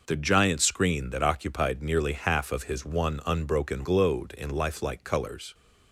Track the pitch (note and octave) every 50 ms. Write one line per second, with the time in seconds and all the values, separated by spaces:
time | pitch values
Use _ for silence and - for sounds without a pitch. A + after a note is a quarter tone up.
0 | _ - D#2+ D2+ D2 D#2 F#2+ G2 G2+ F#2+ E2 C#2+ - - - - G2 F2+ E2 C#2+
1 | C2 B1 B1+ C2+ D2 D2 D2 - - - C2 - D2 C2+ C2 C2+ D2+ D#2 D#2+ D#2+
2 | D2 C#2+ D2 - - F#2 E2 D2 C#2+ - C#2 C2 - - C#2 C2+ - C#2 D#2 E2+
3 | E2 D#2+ D#2 C#2+ - E2 E2 E2 D#2+ C#2+ D#2 D2 D2 - C#2 C2+ C2+ D#2+ F#2 F#2+
4 | F#2+ E2+ C#2 A#1+ - - - - D2+ D2 C#2+ D#2 D#2 D#2 D#2 - - C#2+ C2 -
5 | _ - - D2+ B1 - - - - - - _ _ _ _ _ _ _